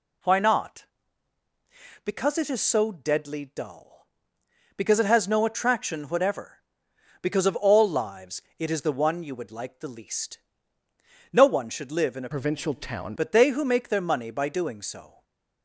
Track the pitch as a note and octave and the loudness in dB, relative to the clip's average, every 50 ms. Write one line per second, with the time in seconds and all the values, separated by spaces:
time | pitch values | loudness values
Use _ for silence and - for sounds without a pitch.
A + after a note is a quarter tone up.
0 | _ _ _ _ _ F3+ F#3 F#3+ G3+ A3 G3+ C3+ - - _ - - _ _ _ | _ _ _ _ _ 2 4 4 6 4 4 4 0 -4 _ -20 -20 _ _ _
1 | _ _ _ _ _ _ _ _ _ _ _ _ _ _ _ - - - - - | _ _ _ _ _ _ _ _ _ _ _ _ _ _ _ -20 -20 -20 -20 -10
2 | _ G#3 G#3 - A3+ C#4+ D4 E4+ D4+ - C#4 G#3+ - - - G#3+ G#3+ A3 G3 D3+ | _ -10 -8 -2 -2 -2 0 -2 -4 -2 -4 -4 -2 0 2 2 2 0 -2 -6
3 | B2 D3+ D3 D#3 D3 C#3+ D3 D3 C#3+ C3+ _ - A#2+ G2+ F2 D#2+ - - - _ | _ 0 0 0 -2 -6 -10 -10 -10 -10 _ -10 -10 -10 -12 -20 -20 -20 -20 _
4 | _ _ _ _ _ _ _ _ _ _ _ _ _ _ _ - F#3+ G#3 G#3+ G#3 | _ _ _ _ _ _ _ _ _ _ _ _ _ _ _ -4 2 2 4 4
5 | A3 G3 A3+ A3+ F3+ F#3 G#3+ G#3+ A3 A3 A3 - - A#3+ B3 - - - E3+ D3+ | 6 4 4 4 4 2 0 0 0 0 -2 -2 0 0 0 0 -2 -6 -6 -8
6 | D3 C3 E3 E3+ F3+ G3 G3 - G2+ - - _ _ _ _ _ _ _ _ _ | -6 -4 -2 0 0 0 -2 -4 -12 -14 -20 _ _ _ _ _ _ _ _ _
7 | _ _ _ _ - F3+ F3+ F#3+ E3+ F#3+ F3 - - G3 G#3 A3 A3 G3 D#3+ C3 | _ _ _ _ -6 0 0 2 2 2 0 2 4 6 6 6 6 4 0 -2
8 | A2+ G2+ G2 F#2+ F#2+ F2+ - - _ _ _ _ E3 D3+ D#3+ D3 - D#3+ C3+ B2+ | -2 -4 -10 -16 -16 -14 -14 -16 _ _ _ _ -4 -4 -4 0 0 -2 0 2
9 | D3 D#3 E3 F3 E3+ D3 C3 A#2 A#2 G2 A2 A2+ B2 C3 _ _ - C#3 A#2+ A2+ | 0 0 0 -2 -8 -10 -10 -10 -10 -12 -10 -10 -10 -12 _ _ -12 -12 -12 -14
10 | G2+ - - - - - - _ _ _ _ _ _ _ _ _ _ _ _ _ | -14 -10 -10 -10 -10 -10 -14 _ _ _ _ _ _ _ _ _ _ _ _ _
11 | _ _ _ _ _ _ - G#3+ C4+ C#4 F3+ C#3 A#2+ A2 - - D3+ B2+ D3+ E3+ | _ _ _ _ _ _ 6 6 6 6 6 -2 -4 -4 -8 -10 -10 -6 -2 0
12 | E3 C3 A2+ C3+ B2+ A#2+ D3+ C#3 B2 D3 D3+ D3 - E3 C#3 - - - B2 F#2 | 0 0 -2 -6 -10 -6 -8 -4 -2 -2 -4 -2 -4 -6 -6 -6 -8 -8 -8 -8
13 | - G2+ G#2+ - D#3+ - - A3+ B3+ D4 A#3 C4+ D4+ B3+ B3 B3 B3 - G#3+ G3+ | -8 -8 -6 -6 -6 2 6 6 6 6 4 -2 -2 0 0 -2 0 -2 -2 -2
14 | F3+ E3+ D3+ B2+ A#2 A2+ G#2+ C#3 C#3+ D3 C#3+ F3+ F3 C#3+ A2 G#2 - - - F#2 | 0 0 -2 -2 -2 -6 -4 -4 -4 -2 -2 -4 -4 -4 -6 -8 -12 -12 -12 -14
15 | - - _ _ _ _ _ _ _ _ _ _ | -16 -20 _ _ _ _ _ _ _ _ _ _